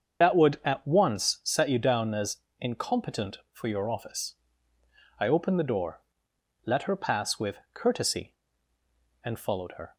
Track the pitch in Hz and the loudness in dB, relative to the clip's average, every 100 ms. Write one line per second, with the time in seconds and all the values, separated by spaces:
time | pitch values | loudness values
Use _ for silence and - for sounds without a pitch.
0 | _ _ 170 180 156 147 147 135 139 175 | _ _ 4 8 6 4 -4 -4 2 4
1 | 175 101 - - - - 143 120 131 120 | 4 2 -2 -4 -4 0 2 2 2 2
2 | 110 107 104 - _ _ 123 117 - 247 | 0 -2 -4 -6 _ _ -6 -6 -2 -2
3 | - - 101 - _ - 117 101 104 107 | -2 -6 -6 -8 _ -8 -4 -2 -2 -6
4 | - - - _ _ _ _ _ _ _ | -8 -10 -10 _ _ _ _ _ _ _
5 | _ _ 104 160 185 180 143 104 85 - | _ _ 0 2 2 0 0 -2 -2 -8
6 | _ _ _ _ _ _ - 123 - 196 | _ _ _ _ _ _ -2 -2 -2 -4
7 | - 110 104 - 104 - _ - 247 240 | -2 -2 -4 -4 -4 -6 _ -2 -2 0
8 | 113 - - _ _ _ _ _ _ _ | -2 -4 -8 _ _ _ _ _ _ _
9 | _ _ 123 110 - 95 90 - 82 | _ _ -8 -6 -4 -6 -6 -12 -16